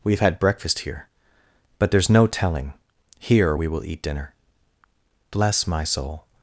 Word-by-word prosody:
We've 105 0 +1
had 95 -4 +2
breakfast 95 +1 +1
here, - - -10 0.7
but - - +1
there's 95 -3 +3
no 110 0 +7
telling 80 -10 -4 0.5
here 100 -10 +3
we 80 +2 -3
will 80 0 -5
eat 80 0 -10
dinner." 75 -1 -8 1.0
"Bless 105 0 +1
my 80 -3 -3
soul! 75 0 -4
85 Hz, 150 wpm, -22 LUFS, 75-105 Hz, 1.0 s, no